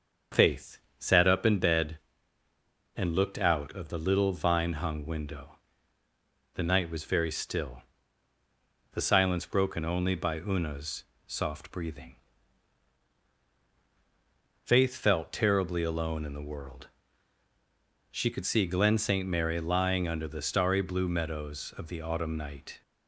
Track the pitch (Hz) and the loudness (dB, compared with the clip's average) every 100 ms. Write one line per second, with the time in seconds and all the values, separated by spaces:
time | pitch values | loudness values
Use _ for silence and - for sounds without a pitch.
0 | _ _ _ - 90 67 - - _ _ | _ _ _ 4 4 2 -12 -20 _ _
1 | - 92 90 92 113 101 87 82 78 78 | 4 6 6 4 4 2 4 2 0 -6
2 | _ _ _ _ _ _ _ _ _ - | _ _ _ _ _ _ _ _ _ -4
3 | 92 82 98 110 92 78 71 98 82 85 | 0 2 0 2 2 2 -2 -10 -6 -2
4 | 82 98 98 85 90 85 85 78 82 78 | 2 2 2 2 2 2 0 -2 -4 -4
5 | 73 80 76 76 67 - _ _ _ _ | -4 -4 -6 -10 -14 -20 _ _ _ _
6 | _ _ _ _ _ - 85 95 85 82 | _ _ _ _ _ -4 0 0 0 -6
7 | - 87 82 - - 90 69 62 _ _ | -2 0 0 -4 -4 -4 -4 -10 _ _
8 | _ _ _ _ _ _ _ _ _ - | _ _ _ _ _ _ _ _ _ -6
9 | - 98 95 87 - 98 95 82 80 90 | 2 4 4 0 0 0 0 -2 -2 0
10 | 90 90 85 80 98 95 80 71 78 - | 0 0 -2 -4 -2 -2 -2 -4 -8 -12
11 | _ _ _ - 80 73 - 92 82 73 | _ _ _ -4 -4 -4 -10 -8 -8 -8
12 | 82 - _ _ _ _ _ _ _ _ | -16 -20 _ _ _ _ _ _ _ _
13 | _ _ _ _ _ _ _ _ _ _ | _ _ _ _ _ _ _ _ _ _
14 | _ _ _ _ _ _ - 123 127 - | _ _ _ _ _ _ 2 4 4 2
15 | 107 85 78 - 107 101 87 87 82 82 | 2 2 0 0 2 2 2 0 0 0
16 | 80 78 76 71 73 73 69 65 - _ | -2 -2 -4 -6 -8 -8 -10 -14 -18 _
17 | _ _ _ _ _ _ _ _ _ _ | _ _ _ _ _ _ _ _ _ _
18 | _ - 120 - 92 113 92 90 104 107 | _ -2 -2 -2 0 0 2 2 4 2
19 | - 98 92 85 82 82 82 90 92 92 | 2 0 0 0 0 -2 0 0 2 0
20 | 87 82 80 76 - 98 90 98 87 92 | 0 -2 -4 -6 -2 0 2 2 0 -2
21 | 92 85 78 78 73 73 - - 80 82 | 0 0 -2 -4 -6 -8 -10 -10 -8 -6
22 | 80 82 80 80 73 71 - - _ _ | -4 -2 -2 -4 -6 -10 -14 -18 _ _